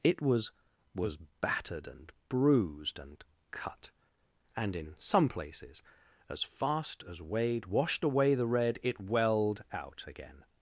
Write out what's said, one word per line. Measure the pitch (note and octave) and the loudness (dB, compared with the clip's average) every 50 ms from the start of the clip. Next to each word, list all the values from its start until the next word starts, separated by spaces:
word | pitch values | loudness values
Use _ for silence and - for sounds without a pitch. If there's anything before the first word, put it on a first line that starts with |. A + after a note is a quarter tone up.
| - | 4
It | D#3+ - - | 4 2 4
was | D3 C#3 B2 A2+ G#2+ - _ _ _ _ _ _ _ _ _ | 2 2 4 2 0 -4 _ _ _ _ _ _ _ _ _
was | - - E2+ D2+ D2+ D#2 - _ _ | -2 -2 -2 -2 -6 -14 -20 _ _
battered | - - - - - - F2+ D#2 C#2+ | -2 -2 -2 -2 -4 -6 -8 -8 -8
and | C#2+ - C2+ D2+ - _ _ _ _ | -12 -16 -16 -18 -20 _ _ _ _
bruised | C3 B2+ C3+ D3 D3 B2 G2 D#2+ D2 D2 D2+ - - - | 0 4 6 6 6 6 4 0 -4 -8 -8 -8 -8 -8
and | C#2+ C#2+ D2 - - _ _ _ _ _ | -14 -14 -16 -18 -20 _ _ _ _ _
cut, | - - - - - _ - - _ _ _ _ _ _ _ _ _ _ _ _ _ | -12 -8 -8 -8 -10 _ -20 -20 _ _ _ _ _ _ _ _ _ _ _ _ _
and | A2 A2 G2+ F2+ | -4 -2 -2 -2
in | E2+ D#2 D#2 D#2 - | -4 -6 -8 -10 -8
some | - - - G3 D#3+ | -2 2 4 6 4
places, | C3 - F2+ D#2 D2+ - - D2+ C#2 - - _ - - _ _ _ _ _ _ _ | 4 2 -4 -8 -6 -10 -12 -12 -12 -16 -18 _ -20 -20 _ _ _ _ _ _ _
as | - - - | -6 -6 -6
fast | - - - C#3 C#3 D3+ D#3 D#3 - - _ - F#2 | -8 -4 -2 0 0 0 -2 -2 -6 -10 _ -12 -12
as | F2 E2 | -12 -12
Wade | D#2+ D#2 G2 A2+ A#2 A#2+ A#2+ A#2 - | -8 -4 0 0 2 2 0 -2 -2
washed | F2+ F#2+ B2+ D#3+ E3 - - - | 0 0 2 2 2 -2 0 0
away | D3+ C3 C#3 C#3 C#3 C#3+ | 2 4 4 6 6 4
the | B2 A#2+ | 4 2
red, | A#2 A#2+ A#2+ A#2+ A#2 A#2 - - | 2 2 4 4 2 0 0 -2
it | B2+ A#2+ - | -2 -2 -2
welled | G2 F#2+ A2+ A#2 A2+ A2+ A2 A2 G#2+ G#2+ G#2 G2+ - _ | -4 0 2 4 4 4 4 4 2 2 0 -2 -6 _
out | - D#2+ C#2+ C#2+ - - - | -8 -8 -8 -10 -14 -16 -16
again. | - C#2+ - - C#2+ C2+ - - _ _ _ | -14 -12 -14 -14 -14 -16 -20 -20 _ _ _